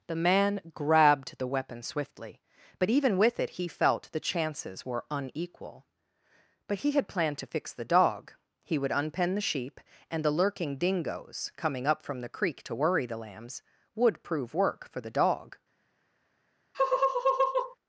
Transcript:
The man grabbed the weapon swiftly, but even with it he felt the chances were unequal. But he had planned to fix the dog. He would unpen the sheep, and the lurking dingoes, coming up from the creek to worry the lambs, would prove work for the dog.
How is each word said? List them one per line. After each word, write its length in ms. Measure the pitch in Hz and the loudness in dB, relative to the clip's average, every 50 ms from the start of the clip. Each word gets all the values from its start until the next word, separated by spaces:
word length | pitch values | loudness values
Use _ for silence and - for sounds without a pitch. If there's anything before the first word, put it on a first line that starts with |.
| _ | _
The 80 | - 165 | -4 -4
man 440 | 165 165 175 185 196 202 202 202 208 _ 165 _ | 0 2 4 4 4 4 2 0 -4 _ -10 _
grabbed 640 | - 147 147 160 156 156 147 147 135 131 - - | -6 0 4 6 8 8 8 6 4 0 -16 -6
the 100 | - 131 | -6 -4
weapon 360 | 127 135 135 131 - 123 120 117 | -2 -2 -4 -4 -4 -12 -12 -12
swiftly, 580 | - - 151 147 - _ 113 113 107 - _ _ _ _ _ - - _ _ | -6 -6 -6 -6 -6 _ -14 -14 -14 -14 _ _ _ _ _ -20 -20 _ _
but 100 | 185 185 | 0 2
even 280 | 233 285 269 254 196 | 2 4 4 4 4
with 220 | 180 208 240 - - | 4 4 2 2 0
it 120 | 131 - | -4 -4
he 160 | - - 180 | -2 -6 -6
felt 440 | 175 - - 165 139 120 107 - - | -6 -2 2 4 4 4 2 -4 -6
the 80 | - 156 | -8 -4
chances 640 | - - - 175 160 156 147 - - 104 95 98 - | -4 -2 -2 -2 -2 -2 -4 -8 -10 -10 -12 -10 -8
were 200 | 131 123 - - _ | -6 -6 -6 -4 _
unequal. 720 | 151 139 135 131 _ 147 175 175 - - 95 80 - 131 _ _ _ _ _ _ _ _ _ _ _ _ _ _ _ _ _ | -4 -4 -4 -6 _ -6 -6 -6 -8 -14 -14 -14 -14 -16 _ _ _ _ _ _ _ _ _ _ _ _ _ _ _ _ _
But 120 | - 208 190 | -6 -6 -2
he 120 | - 294 | -2 0
had 160 | 269 294 202 | 0 0 -2
planned 300 | - - 185 165 151 147 - | 0 -2 0 0 0 0 -4
to 80 | - | -8
fix 260 | - - 156 _ - - | -4 -6 -6 _ -6 -10
the 120 | - 117 | -10 -2
dog. 480 | 120 165 180 180 123 104 101 - - - _ _ _ _ _ _ | 4 4 6 6 4 2 -4 -14 -18 -20 _ _ _ _ _ _
He 140 | - 170 | -2 -2
would 140 | 143 139 - | 0 0 0
unpen 440 | 120 139 147 156 - 190 180 175 190 | 0 0 -2 -2 -2 0 0 0 0
the 60 | 208 | -2
sheep, 400 | 202 - - 143 120 143 _ - _ _ - - _ _ | -2 -2 -4 -4 -4 -6 _ -16 _ _ -20 -20 _ _
and 140 | 165 160 147 | -6 0 0
the 80 | 151 | 0
lurking 460 | 151 160 185 202 196 - 175 143 139 | 2 4 2 2 0 -2 -4 -4 -2
dingoes, 760 | 131 170 185 196 185 147 120 87 90 - - - - - - _ | 0 0 0 0 0 -2 -4 -6 -6 -10 -12 -12 -10 -10 -10 _
coming 300 | - - 156 139 127 127 | -4 -4 -4 -2 0 0
up 140 | 143 156 - | 0 0 0
from 200 | - - 180 127 | -2 -8 -8 -6
the 80 | 123 117 | -8 -10
creek 340 | - - 208 175 135 - - | -4 -2 -2 -2 -2 -6 -8
to 120 | - 117 | -8 -4
worry 300 | 120 143 170 185 170 127 | 0 0 2 2 0 -2
the 120 | 117 117 | -2 -6
lambs, 440 | 113 113 107 95 101 117 120 - - _ _ _ _ _ _ _ | -8 -8 -10 -12 -14 -14 -14 -14 -16 _ _ _ _ _ _ _
would 280 | 208 240 240 160 - _ | 2 2 2 2 0 _
prove 300 | - 170 147 127 117 - | -4 -4 -4 -4 -4 0
work 340 | 170 196 151 - _ - | 0 0 0 0 _ -18
for 140 | - - 131 | -10 -10 -8
the 100 | 117 120 | -8 -4
dog. 480 | 113 135 160 185 151 - - - - _ _ _ _ _ _ _ _ _ _ _ _ _ _ _ _ _ _ _ _ _ _ _ _ - 539 539 508 508 523 554 539 494 - 539 539 - 539 523 523 508 494 494 - _ _ | 0 2 2 2 2 -2 -6 -18 -20 _ _ _ _ _ _ _ _ _ _ _ _ _ _ _ _ _ _ _ _ _ _ _ _ 0 2 2 4 2 2 0 0 2 0 0 2 2 2 2 2 -2 -4 -4 -12 _ _